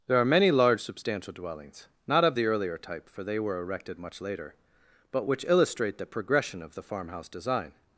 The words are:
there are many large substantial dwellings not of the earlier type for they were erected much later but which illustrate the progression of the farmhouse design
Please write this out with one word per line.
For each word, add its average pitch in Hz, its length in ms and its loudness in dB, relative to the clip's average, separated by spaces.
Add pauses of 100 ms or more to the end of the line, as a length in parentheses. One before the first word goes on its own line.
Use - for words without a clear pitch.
there 127 100 4
are 120 80 6
many 180 260 6
large 123 300 6
substantial 101 520 -6
dwellings 80 540 -10 (200)
not 156 160 4
of 160 120 4
the 120 120 0
earlier 101 320 0
type 82 320 -12
for - 140 -12
they 104 160 -2
were 101 200 -2
erected 90 400 -6
much 87 220 -12
later 90 340 -8 (560)
but 131 160 -2
which 135 180 -2
illustrate 143 520 2
the 95 80 -8
progression 107 580 -2
of 78 120 -16
the 92 80 -10
farmhouse 87 460 -10
design 92 440 -4 (240)